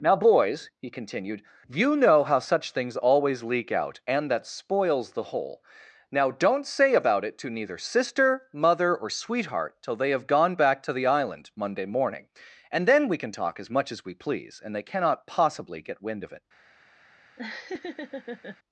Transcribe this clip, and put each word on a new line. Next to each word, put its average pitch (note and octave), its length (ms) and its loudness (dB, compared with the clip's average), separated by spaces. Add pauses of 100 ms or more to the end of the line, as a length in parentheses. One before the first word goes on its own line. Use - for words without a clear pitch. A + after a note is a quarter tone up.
"Now, E3 140 6
boys," D#3+ 640 4
he B2+ 100 -10
continued, G#2+ 540 -8 (240)
"you A3 280 0
know F#3 280 6
how C3+ 160 2
such - 320 -2
things B2 260 -4
always C3+ 460 4
leak A#2 280 -2
out, D#2 360 -2
and C#3+ 240 -2
that A#2 160 -2
spoils F3 640 -2
the - 180 -8
whole. E2 340 -8 (460)
Now, C#3 220 0
don't A3+ 340 0
say C4+ 300 2
about G#2+ 280 2
it G#2+ 140 -8
to C3 140 -10
neither G#2+ 260 -8
sister, C4 800 0
mother, E3+ 420 2
or G#2+ 140 -8
sweetheart, C#3+ 720 -6
till A#2+ 140 -4
they C3+ 160 0
have B2 140 -2
gone E3 300 4
back C3+ 280 2
to C#3+ 100 -6
the B2+ 120 -2
island B2 480 0
Monday G2+ 300 -6
morning, G#2 460 -4 (420)
and F3 140 0
then C#4 240 4
we E3 80 -2
can A#2 120 -8
talk F#2+ 300 -6
as G2 100 -14
much C3 220 -2
as - 140 -12
we F#2 80 -10
please, G#2 500 -8
and G#2+ 100 -10
they G#2 80 -6
cannot E3+ 440 -2
possibly A2+ 560 -2
get - 180 -10
wind G#2 240 -8
of D2+ 80 -14
it." D2 120 -20 (2250)